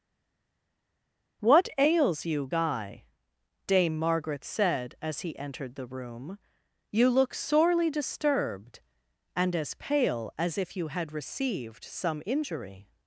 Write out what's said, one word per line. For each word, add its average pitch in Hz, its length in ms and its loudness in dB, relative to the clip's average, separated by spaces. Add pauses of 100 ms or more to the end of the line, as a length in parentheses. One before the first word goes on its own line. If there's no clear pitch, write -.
(1400)
"What 262 380 6
ails 285 480 4
you, 143 220 0
Guy?" 135 560 -2 (640)
Dame 175 280 4
Margaret 160 480 0
said 147 560 -2
as 156 200 -4
he - 180 -6
entered 139 380 -8
the 131 100 -8
room, 127 540 -10 (500)
"you 240 200 4
look 254 220 2
sorely 339 580 2
disturbed, 185 880 -2 (560)
and 180 180 0
as 156 200 -4
pale 156 600 0
as 170 220 -2
if 185 180 -6
you 170 120 -4
had 156 240 -4
received 151 720 -6
some 156 420 -4
injury." 131 600 -6 (180)